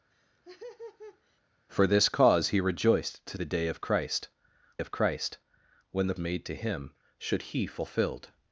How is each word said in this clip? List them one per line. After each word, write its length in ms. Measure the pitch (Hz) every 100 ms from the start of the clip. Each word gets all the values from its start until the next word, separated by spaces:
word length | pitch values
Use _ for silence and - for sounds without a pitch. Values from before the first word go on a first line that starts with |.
| _ _ _ _ 349 359 480 - 453 _ 427 _ _ _ _ _ _
For 160 | - 98
this 220 | 101 -
cause, 400 | - 127 87 80
he 120 | 98
rejoiced 640 | 92 87 113 95 - - -
to 120 |
the 120 | - 78
day 220 | 82 82
of 120 | 78
Christ 480 | - 101 73 - - _ _ _ _ -
of 120 | -
Christ, 460 | - 104 76 - - _ _ _ _ _
when 160 | 92 95
the 80 | 90
made 260 | 85 87 87
to 80 |
him 360 | 78 113 82 67 _ _ _
should 240 | - 95
he 220 | - 139
fulfilled. 680 | 95 - 82 - 95 64 - _ _